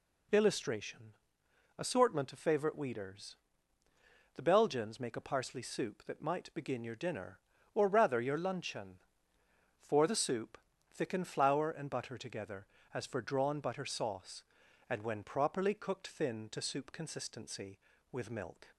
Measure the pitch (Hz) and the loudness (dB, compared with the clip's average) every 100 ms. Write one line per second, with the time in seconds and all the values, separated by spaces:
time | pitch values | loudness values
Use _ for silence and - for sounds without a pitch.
0 | _ _ _ 208 214 - - 110 - - | _ _ _ 6 6 4 -2 -4 -6 -14
1 | 110 _ _ _ _ _ _ - - 254 | -20 _ _ _ _ _ _ -8 0 6
2 | 247 160 131 135 175 151 147 147 139 107 | 6 4 -2 -2 2 2 2 -2 -6 -6
3 | 95 98 - - _ _ _ _ _ _ | -8 -12 -18 -18 _ _ _ _ _ _
4 | _ _ _ - 139 202 220 127 107 113 | _ _ _ 0 6 6 6 0 -4 -6
5 | 123 135 - 139 120 135 110 - 120 - | -6 -6 -2 -2 -2 -8 -8 -4 -4 -6
6 | - 147 147 180 - - 147 127 117 113 | -12 -6 -4 -4 -6 -10 -4 -4 -4 -4
7 | 175 127 95 92 _ _ _ - 202 208 | -4 -4 -8 -14 _ _ _ 2 6 6
8 | 214 120 123 151 185 185 - 120 98 92 | 6 4 2 0 -2 -4 -6 -8 -12 -18
9 | _ _ _ _ _ _ _ _ - 143 | _ _ _ _ _ _ _ _ 2 4
10 | 156 226 - 120 110 - _ _ _ - | 6 2 0 -2 -4 -14 _ _ _ -6
11 | 165 185 175 - 139 143 156 143 143 127 | -4 -2 -4 4 6 6 2 -4 -4 -4
12 | - 117 120 113 101 98 - _ _ 131 | -6 -10 -8 -8 -8 -10 -14 _ _ -8
13 | - 131 107 139 139 147 135 120 131 - | -4 -4 0 2 2 0 -4 -4 -6 -2
14 | 123 95 - - _ _ _ _ _ 117 | -2 -4 -10 -18 _ _ _ _ _ -4
15 | 113 107 - 143 147 190 196 208 - 190 | -2 -4 -2 2 2 2 0 0 -4 -6
16 | - - 147 110 110 - - 147 - - | -8 -2 -2 -2 -8 -6 -6 -6 -8 -10
17 | 160 135 - - 107 - 98 98 _ _ | -8 -8 -8 -10 -12 -10 -10 -12 _ _
18 | _ 135 107 110 85 - - | _ -8 -4 -6 -6 -10 -20